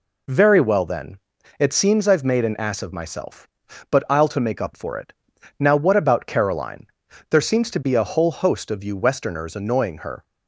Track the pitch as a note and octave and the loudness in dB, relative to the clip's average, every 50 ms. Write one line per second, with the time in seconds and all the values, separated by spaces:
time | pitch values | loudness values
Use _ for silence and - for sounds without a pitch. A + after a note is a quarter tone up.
0 | _ _ _ _ _ - C3 C#3+ G#3 G#3+ G#3 F#3 C3 G#2+ G#2 G2 F2+ E2 F2 D#2 | _ _ _ _ _ -4 2 4 6 6 6 6 4 4 2 0 0 -2 -4 -8
1 | C2+ E2 G2 - _ _ _ _ _ - _ _ C#3+ C#3 - - - G3 G#3+ A3 | -8 -12 -16 -20 _ _ _ _ _ -20 _ _ 0 0 2 0 2 2 2 2
2 | F#3 G3+ F#3+ D#3+ C3 C3 B2+ B2 A2+ A2 A2 - A2 G#2+ G2+ - G#2+ F2 F2+ E2+ | 4 4 2 2 2 0 0 2 0 0 -2 -2 -4 -6 -6 -6 -10 -10 -8 -10
3 | E2 - - E2+ - - - - - _ _ _ _ _ - - - _ - C#3 | -10 -8 -10 -12 -12 -12 -16 -20 -20 _ _ _ _ _ -20 -20 -6 _ 2 2
4 | - - C#3 D3 D3+ D3 - C#3 A#2+ A2+ G2+ - G2 - - - - D#2+ A#1 G1+ | 2 4 2 2 2 2 2 -2 -2 -2 -2 -4 -6 -8 -8 -10 -8 -8 -8 -8
5 | - - _ _ _ _ _ _ - - _ _ C#3+ C#3+ D3 D3 D3 F3+ G3 G#3 | -10 -12 _ _ _ _ _ _ -20 -20 _ _ 2 2 2 4 2 2 2 4
6 | D#3+ C#3 B2 - - - - A#2+ G#2+ G2 F2+ D#2 B1+ G#1+ G1+ - - _ _ _ | 4 2 2 2 0 -2 -2 0 0 0 -2 -4 -6 -10 -12 -16 -20 _ _ _
7 | _ _ - - _ _ - D#3 C#3+ - A3 A3+ A#3 - - E3 C3+ C#3 B2+ A#2 | _ _ -20 -20 _ _ 0 2 2 2 0 0 -2 -2 -6 -4 -2 0 0 0
8 | G#2+ - - D#3+ E3 E3+ D3 - - F#3 B2 - - - A2 G2 G2+ G#2 G2+ F#2+ | 0 0 0 0 0 0 -2 0 0 0 0 -2 -4 -8 -8 -8 -6 -8 -6 0
9 | G2+ B2+ C3+ - - A2 E2+ D#2+ E2 E2+ - G#2 G2+ G#2+ A#2+ C3 A#2+ F#2 D#2 - | 0 0 0 0 -8 -8 -6 -6 -8 -8 -8 -6 -4 -2 -2 -2 -2 -2 -6 -10
10 | - D2 B1 - _ _ _ _ _ | -12 -12 -12 -12 _ _ _ _ _